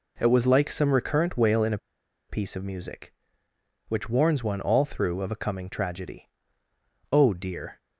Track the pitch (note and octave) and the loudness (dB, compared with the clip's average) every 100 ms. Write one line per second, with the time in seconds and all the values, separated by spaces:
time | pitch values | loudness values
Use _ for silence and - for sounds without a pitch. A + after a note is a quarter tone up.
0 | _ - A#2+ B2 B2 C3 D3 - C#3+ C3+ | _ -2 2 4 4 4 2 0 2 2
1 | - D3 E3+ B2 A2 A2 A2 G#2+ _ _ | 2 0 0 2 2 4 2 -2 _ _
2 | _ _ _ - G2 F#2 G2 F#2+ E2+ - | _ _ _ -4 -4 -6 -6 -8 -8 -12
3 | - _ _ _ _ _ _ _ _ A2 | -18 _ _ _ _ _ _ _ _ -4
4 | - A#2+ D#3+ D3 A2+ G2 E2+ A#2 D3 - | -2 0 2 0 -2 -4 0 0 0 -2
5 | F#2 F2+ F#2+ A2 - F#2+ F2+ - F#2 F2 | -2 -2 -4 -4 -4 -6 -8 -4 -4 -6
6 | F2 - _ _ _ _ _ _ _ _ | -10 -12 _ _ _ _ _ _ _ _
7 | _ C#3+ C3 F2+ F#2 E2+ D2+ - _ | _ 4 4 2 -6 -6 -10 -14 _